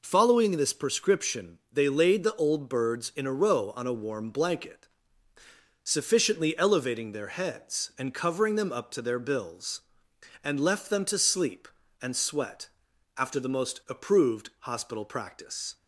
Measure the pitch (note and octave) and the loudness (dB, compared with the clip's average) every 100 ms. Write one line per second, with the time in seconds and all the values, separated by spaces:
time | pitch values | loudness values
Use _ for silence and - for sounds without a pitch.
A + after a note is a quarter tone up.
0 | - F#3 A#3 A#3+ G#3+ E3 C#3 - C3+ - | 4 4 6 6 4 2 0 0 -4 -2
1 | - G3 - A#2+ F2 E2+ _ D3 C#3+ C#3 | 2 2 0 -6 -10 -20 _ 0 2 4
2 | F3 G3+ F#3+ - D3+ D#3 C3+ B2+ A#2 A#2 | 4 4 2 2 2 2 0 0 0 -2
3 | - - C3+ C3+ G#3 D3+ G2+ A#2+ B2 A#2 | -6 -6 -4 2 4 4 0 -6 -4 -4
4 | G#2+ G#2+ A2 C3+ E3+ E3 - - _ _ | -6 -6 -6 0 0 0 -6 -18 _ _
5 | _ _ _ _ - - _ _ - D3+ | _ _ _ _ -20 -20 _ _ -4 -4
6 | - A3+ - D#3+ D#3 D#3+ F#3+ E3+ B2+ A#2 | 2 4 4 2 0 2 4 4 2 -4
7 | A2+ G#2 G2+ - F3+ A2 - - - - | -6 -8 -10 -6 -6 -8 -8 -8 -8 -6
8 | C3 - E3+ E3+ G#3+ G#3+ G3 A#2+ A2+ - | -8 -2 -2 0 0 2 0 -4 -6 -6
9 | A#2+ B2 A#2+ C3+ F2+ F2 - - _ _ | -4 -4 -2 -2 -4 -12 -10 -10 _ _
10 | _ _ - - C#3+ C#3+ D#3 G3+ - G3+ | _ _ -20 -10 -4 0 2 0 -2 -2
11 | F#3+ G3+ - F#3+ D3+ - - _ _ _ | 0 0 0 2 -2 -4 -20 _ _ _
12 | B2+ B2 - D3 A#2 - - _ _ _ | -8 -4 -2 -2 -4 -8 -18 _ _ _
13 | _ - B2+ C#3+ C3 C3 B2+ - - - | _ -4 -2 -2 -2 -2 -2 -6 -12 -12
14 | - G3+ C3+ A2 - _ - A#2+ - A2 | 4 6 6 2 -8 _ -8 -8 -6 -8
15 | G#2 B2+ G2+ - - - - - | -6 -8 -8 -16 -14 -10 -10 -12